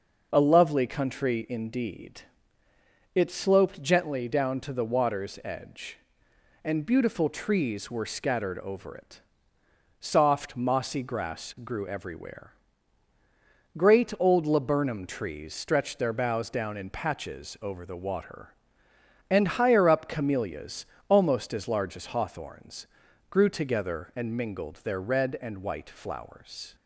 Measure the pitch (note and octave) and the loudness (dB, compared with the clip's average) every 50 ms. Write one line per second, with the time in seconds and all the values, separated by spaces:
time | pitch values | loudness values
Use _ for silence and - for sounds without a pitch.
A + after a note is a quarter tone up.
0 | _ _ _ _ _ _ - D3 D3 C#3+ D#3 E3+ F3 D#3 D3 C#3 B2+ A#2+ - - | _ _ _ _ _ _ 4 4 6 8 8 8 8 6 4 0 0 0 -2 -4
1 | C#3 C3 - - C#3 B2+ A#2+ A2+ A2 - B2 A2+ A2+ A2 A2+ B2+ A#2+ G#2 E2+ - | -4 -4 -2 -2 0 0 0 0 -2 -4 -6 -6 -6 -4 -4 -4 -4 -4 -6 -10
2 | - - - - - _ _ _ _ _ _ _ _ _ _ _ _ _ _ _ | -16 -18 -18 -20 -20 _ _ _ _ _ _ _ _ _ _ _ _ _ _ _
3 | _ _ _ F#3 F3 - - - - G3 F#3+ G3 G3 - - - C#3 C3+ F3+ F3 | _ _ _ 0 2 2 -2 -4 2 6 6 6 6 4 0 -8 0 2 2 2
4 | - D3+ C#3+ C3 A#2+ A#2+ B2+ C#3+ C3+ C3 C3 C3 - C#3+ C3 B2 A#2 A2 A#2+ B2+ | 2 -2 -4 -4 -4 0 0 0 0 0 -2 -4 -6 -4 -2 -2 -2 0 2 2
5 | B2 A#2 G#2+ G2 G2 G2 - - - - E2+ - - - - - - - - _ | 2 2 0 -2 -6 -8 -10 -10 -8 -8 -8 -8 -10 -16 -16 -14 -14 -14 -16 _
6 | _ _ _ _ _ _ _ _ _ _ _ _ - D#3 D#3+ D#3 D3+ G#3+ A#3+ C4+ | _ _ _ _ _ _ _ _ _ _ _ _ -4 -2 -2 -2 0 2 4 4
7 | A#3+ A3+ - - D#3+ D3 - - - - G#3 F#3+ D3 A#2+ G#2 G2 - - A#2+ A2+ | 4 2 2 2 0 0 0 -4 -2 0 2 2 2 0 -2 -6 -6 -6 -4 -4
8 | G#2+ - - - - C#3 B2+ A2+ G#2 F#2+ F2+ - - G2 G2 F2+ - D2+ - - | -4 -4 -6 -4 -2 -2 0 0 -2 -4 -6 -6 -6 -8 -8 -8 -10 -14 -14 -14
9 | - _ - - _ _ _ _ _ _ _ _ _ _ _ _ _ _ _ _ | -18 _ -20 -20 _ _ _ _ _ _ _ _ _ _ _ _ _ _ _ _
10 | - - - E3 D3+ C#3+ C#3+ C#3 - - - B2 B2 B2+ B2+ C3 B2 - - C#3+ | -12 2 4 6 6 6 4 2 0 -10 -6 -4 0 2 0 0 0 -2 -6 -6
11 | B2 B2+ B2+ G#2+ F2+ E2 D#2+ - - - - - A#2+ A2 A#2+ G#2 G2 F#2 G2+ F#2+ | -6 -4 -4 -4 -4 -4 -6 -10 -12 -16 -16 -16 -10 -6 -6 -6 -4 -4 -6 -8
12 | - F#2 E2 - G1+ G1+ G1+ - - - _ _ _ _ _ _ _ _ _ _ | -8 -10 -10 -10 -12 -12 -14 -14 -18 -20 _ _ _ _ _ _ _ _ _ _
13 | _ _ _ _ _ _ _ _ _ _ _ _ _ _ _ D#3 E3+ G3+ A3 A#3+ | _ _ _ _ _ _ _ _ _ _ _ _ _ _ _ 2 6 6 8 6
14 | A#3+ - - - F3+ F#3 F3+ F3 D#3 D3+ D3+ D3 C3 A#2+ D3 C#3+ C#3+ C3+ A2+ G2+ | 6 0 -2 2 4 6 6 4 4 4 2 2 2 2 0 0 0 -2 -2 -6
15 | F#2 - - - A2+ F#2 D2+ D2 D#2 D#2 - - - - D#3+ C#3+ - - - - | -8 -10 -8 -6 -6 -6 -6 -8 -10 -12 -12 -12 -4 0 0 0 0 -2 -4 -2
16 | C3 A#2 A2+ A#2 B2+ A#2+ A#2 A2+ A#2 - - B2 A2 G#2+ G#2 G2+ F#2+ F#2+ - - | -2 -2 0 -2 -2 -2 -2 -2 -4 -4 -4 -6 -4 -4 -6 -8 -10 -10 -10 -4
17 | - D#3+ C#3+ - - F#2 C#2 C2+ C#2 - - - G#2+ G2+ F#2+ F2+ F2 G2 F2+ F2 | -4 -4 -4 -4 -6 -10 -10 -10 -12 -14 -14 -8 -8 -8 -8 -8 -10 -10 -10 -6
18 | F2+ G2 F#2+ E2+ - - - - - - _ _ _ _ _ _ _ _ _ _ | -4 -4 -4 -4 -6 -10 -16 -16 -18 -20 _ _ _ _ _ _ _ _ _ _
19 | _ _ _ _ _ _ F#3 G3+ G#3 F3 - - A#3+ B3+ A#3+ G#3+ F#3 E3 D#3+ D#3 | _ _ _ _ _ _ 2 4 4 2 2 2 6 6 6 8 8 6 6 4
20 | - - - D#3 C#3+ C#3+ C#3+ B2+ A2+ F#2 D#2 - - - - - - _ _ _ | 2 -8 -4 -2 0 2 2 0 0 -2 -6 -10 -10 -10 -12 -14 -14 _ _ _
21 | _ _ G3 G3+ F#3+ D#3 C3 A2 - - - G#2+ - - A2+ G#2 G2 F2+ - F2 | _ _ 6 6 6 6 2 0 0 -6 -6 -6 -2 -2 -2 -2 -2 -4 -6 -14
22 | - - - A#2+ G#2+ F2+ - F2 D#2 - - - - - - - - _ _ _ | -14 -6 -4 -4 -4 -4 -6 -14 -14 -14 -14 -18 -20 -18 -18 -18 -18 _ _ _
23 | _ _ _ _ _ _ - - G#3 G3 - - D#3 B2+ B2 G#2+ F#2 F2+ E2+ D#2 | _ _ _ _ _ _ 4 4 4 4 2 -2 -2 0 0 -2 0 -2 -4 -6
24 | F2 - _ B2 A#2+ A2+ A2+ A#2+ A#2+ A2 G2 F#2 E2 D2+ E2+ - _ A2+ G2 F#2+ | -6 -10 _ -6 -6 -4 -4 -4 -4 -4 -6 -6 -8 -8 -10 -8 _ -4 -4 -4
25 | F#2 G#2+ B2+ C3+ C3+ C3 C3+ - B2+ A2+ G#2 F#2 F#2 G2+ D#2+ D2+ - - - - | -2 0 0 0 0 -2 -4 -8 -8 -10 -10 -8 -6 -6 -6 -6 -10 -14 -20 -12
26 | - - D2+ A#1+ A1+ - - - - - - - - - - _ _ | -10 -8 -8 -8 -10 -16 -20 -20 -20 -18 -16 -16 -16 -18 -20 _ _